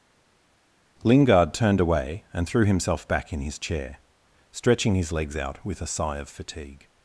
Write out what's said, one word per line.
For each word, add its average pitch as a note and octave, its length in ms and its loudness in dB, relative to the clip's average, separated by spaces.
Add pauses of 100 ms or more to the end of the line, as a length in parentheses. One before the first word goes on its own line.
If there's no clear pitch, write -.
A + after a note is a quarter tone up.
(1040)
Lingard A2+ 500 6
turned G2+ 260 2
away D#2+ 440 0 (100)
and F2 140 -2
threw A#2 180 2
himself F#2 420 0
back - 280 -4
in C#2+ 80 -6
his D2 160 -8
chair, C#2 420 -8 (500)
stretching A#2 460 0
his E2+ 160 -2
legs D#2 240 -6
out C#2 300 -8
with F2+ 160 -8
a E2 40 -8
sigh D2+ 320 -6
of C#2+ 120 -12
fatigue. - 580 -16 (160)